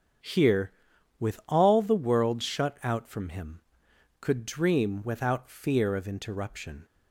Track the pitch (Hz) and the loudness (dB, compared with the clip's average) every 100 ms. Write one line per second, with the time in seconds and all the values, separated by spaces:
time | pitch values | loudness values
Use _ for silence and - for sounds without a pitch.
0 | _ _ - 185 135 95 98 _ _ _ | _ _ -4 4 4 4 -2 _ _ _
1 | _ _ 113 - - 156 190 214 208 214 | _ _ -6 -6 -2 4 6 6 2 0
2 | 120 120 117 117 - - 143 - 123 117 | 2 2 2 0 -6 -2 -4 -2 -4 -4
3 | - 110 90 87 78 82 _ _ _ _ | -6 -10 -8 -8 -12 -14 _ _ _ _
4 | _ _ - 127 113 147 175 160 107 98 | _ _ -2 -2 -4 -2 2 2 0 -2
5 | 110 117 123 127 - - - 131 104 98 | -6 -4 -2 -2 -6 -8 0 2 2 -2
6 | 95 98 - 98 101 - - 73 85 _ | -4 -8 -8 -8 -8 -10 -14 -14 -18 _
7 | _ | _